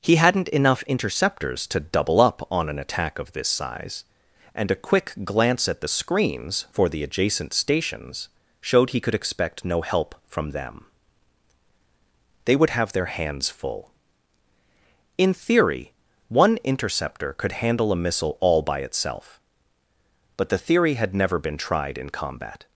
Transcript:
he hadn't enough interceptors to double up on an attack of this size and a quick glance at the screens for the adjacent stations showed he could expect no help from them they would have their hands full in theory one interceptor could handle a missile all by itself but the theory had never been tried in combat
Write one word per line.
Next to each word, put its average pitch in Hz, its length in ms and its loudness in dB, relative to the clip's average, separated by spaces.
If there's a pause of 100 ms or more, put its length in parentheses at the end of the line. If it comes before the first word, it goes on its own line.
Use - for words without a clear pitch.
he 165 140 6
hadn't 180 340 4
enough 139 340 4
interceptors 120 840 -2
to - 120 0
double 78 400 2
up 117 300 4
on 85 200 -2
an 73 100 -6
attack 78 400 -6
of - 140 -12
this 65 140 -6
size - 560 -6 (520)
and 104 160 -4
a - 160 -4
quick - 260 2 (100)
glance 113 460 2
at 82 120 -4
the 76 60 -6
screens 98 840 -2
for 90 180 4
the 76 140 -4
adjacent 87 500 -2
stations 69 720 -4 (320)
showed 127 320 4
he 127 80 -2
could 107 160 -2
expect - 480 -6
no 85 180 0
help 80 340 -2 (120)
from 78 240 -6
them 67 340 -10 (1600)
they 127 100 4
would 147 160 4
have 117 220 0
their 92 120 0
hands 73 440 -6
full - 420 -8 (1300)
in 185 160 4
theory 92 560 0 (380)
one 185 340 6
interceptor 92 680 -4
could - 180 -4
handle 117 400 0
a 92 40 2
missile 85 460 -2
all 82 220 6
by 73 160 -2
itself - 600 -8 (960)
but 98 140 -4
the - 80 0
theory 165 380 2
had 110 180 -4
never 95 240 0
been 76 200 -4
tried 69 420 -4
in 67 100 -10
combat 67 560 -10 (100)